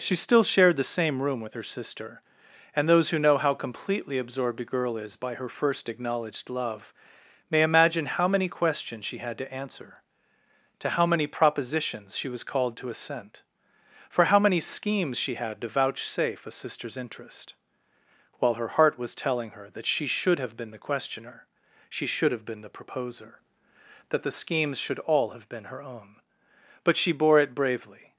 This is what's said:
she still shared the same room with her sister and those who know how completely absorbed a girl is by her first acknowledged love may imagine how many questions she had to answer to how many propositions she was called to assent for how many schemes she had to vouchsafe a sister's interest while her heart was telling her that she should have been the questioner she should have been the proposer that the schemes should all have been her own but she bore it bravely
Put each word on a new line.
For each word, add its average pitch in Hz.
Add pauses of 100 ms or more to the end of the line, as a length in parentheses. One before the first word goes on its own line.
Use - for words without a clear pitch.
she -
still 233
shared 180
the 135
same 151
room 135
with 110
her 117
sister 113 (520)
and 151
those 165
who 160
know 147
how 139
completely 139
absorbed 120
a 120
girl 123
is 107
by 123
her 127
first -
acknowledged 120
love 123 (600)
may 156
imagine 160
how 180
many 190
questions 143
she -
had 117
to 131
answer 131 (760)
to 135
how 170
many 165
propositions 131
she 139
was 123
called 123
to 127
assent 113 (680)
for -
how 202
many 190
schemes 185
she -
had 110
to 117
vouchsafe 135
a 110
sister's -
interest - (840)
while 120
her 113
heart 156
was 123
telling 123
her 101
that -
she -
should 165
have 120
been 113
the 107
questioner 120 (440)
she -
should 143
have 107
been 107
the 104
proposer - (680)
that 139
the 139
schemes 151
should -
all 131
have 110
been 110
her 131
own 110 (680)
but 165
she -
bore 151
it 147
bravely 123 (140)